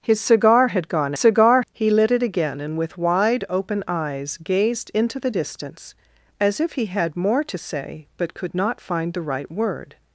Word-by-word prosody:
His 220 -2 +2
cigar 230 +2 +6
had 185 -7 -3
gone 145 -4 -1
cigar. 230 - +6
He 215 -1 0
lit 215 +2 +4
it 245 0 +2
again, 165 - -2
and 150 +2 -6
with 165 +2 -4
wide 190 +8 +1
open 195 +2 -3
eyes 145 -4 -4
gazed 200 +7 -1
into 230 +5 0
the 255 0 -2
distance 245 - -7 0.4
as 205 +3 +1
if 325 +1 -1
he 240 -6 -2
had 170 -5 -2
more 210 +11 +1
to 220 -12 -7
say 155 -1 -9
but 170 -2 -4
could 180 -1 -8
not 210 +7 -1
find 170 -1 -4
the 180 - -4
right 140 -2 -5
word. 220 +6 -4
195 Hz, 190 wpm, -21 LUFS, 165-225 Hz, 0.4 s, cigar